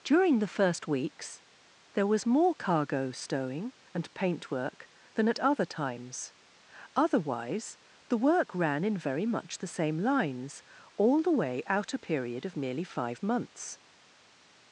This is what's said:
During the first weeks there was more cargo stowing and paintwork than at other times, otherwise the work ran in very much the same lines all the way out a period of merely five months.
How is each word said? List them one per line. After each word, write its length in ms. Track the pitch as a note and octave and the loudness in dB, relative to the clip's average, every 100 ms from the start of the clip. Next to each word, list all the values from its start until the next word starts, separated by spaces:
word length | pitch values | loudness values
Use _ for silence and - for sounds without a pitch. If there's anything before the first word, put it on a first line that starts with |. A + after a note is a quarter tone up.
During 360 | - D#4 F#4+ A#3+ | 4 6 6 4
the 80 | G#3 | 2
first 400 | - F#3+ E3 - | 2 2 2 -2
weeks 560 | C#3 D3 - - - - _ _ _ _ | -2 -2 -8 -16 -16 -20 _ _ _ _
there 140 | - G3+ | 0 2
was 180 | G#3+ | 2
more 300 | A#3 C4 F4+ | 4 4 4
cargo 560 | D#4 G#3 E3 D3 C#3 C3 | 2 0 2 2 0 -2
stowing 640 | A#2+ - C#3+ C3 C#3 A#3 - - | -6 -4 -4 -2 -6 -8 -12 -10
and 200 | F3+ - | -8 -8
paintwork 760 | - F#3+ E3+ - C3 B2+ - - - - - | -2 -2 -2 -4 -4 -4 -8 -20 -20 -8 0
than 120 | A3 | 0
at 120 | A3 | 2
other 260 | C4+ C#4+ F3+ | 0 2 -2
times, 680 | - C#3 A#2+ B2 B2+ - - _ _ - - - - | -2 -4 -6 -10 -12 -14 -18 _ _ -20 -20 -4 0
otherwise 840 | E4 C4 D3 A#2 A#2+ G3 - - - - _ | 2 2 0 -4 -4 -6 -8 -18 -20 -20 _
the 100 | A#3 | 2
work 380 | C4+ F4 - F3+ | 4 2 0 0
ran 280 | D#3+ C#3+ | 0 2
in 140 | G3+ G3 | 0 -2
very 280 | D3+ C3+ A3 | -2 -2 0
much 320 | G3 - - | -2 -6 -10
the 100 | F#3 | -8
same 300 | - D#3 D#3 | -2 -2 0
lines 640 | A3 C#4 E3 B2+ C3+ - - - - - | 0 2 0 -4 -10 -14 -20 -20 -14 2
all 240 | G#3+ D4+ | 4 4
the 120 | D#4+ | 2
way 300 | C#4+ C#3 B2+ - | 2 0 -2 0
out 260 | G3 G3+ | -2 -2
a 60 | C4+ | -8
period 480 | - D3+ A#2+ A#2+ F#3 | -2 -2 -2 -6 -6
of 100 | D#3+ | -4
merely 280 | C3 B2+ | -4 -4
five 380 | F#3 - A#2+ A#2+ | -6 -4 -4 -4
months. 560 | G3+ A#3+ - - - - _ _ _ _ _ _ _ _ _ | -2 -2 -4 -12 -16 -16 _ _ _ _ _ _ _ _ _